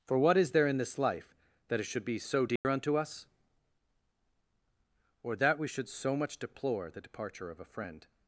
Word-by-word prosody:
For 130 - +1
what 165 +7 +7
is 185 -2 +5
there 155 -3 +6
in 140 -1 +1
this 125 -3 -2
life, - - -1 0.3
that 115 - 0
it 105 - -3
should - - -4
be 115 -3 -2
so 135 +3 +1
dear 120 +2 0
unto 140 +2 +1
us? 155 0 -3 1.9
or 120 -1 -4
that 150 +5 +4
we 155 - -2
should 135 -5 -6
so 135 0 -2
much 145 +1 -3
deplore - - -4
the - - -14
departure 90 -2 -10
of 80 - -15
a - - -13
friend? - - -11
135 Hz, 195 wpm, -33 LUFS, 120-150 Hz, 1.9 s, what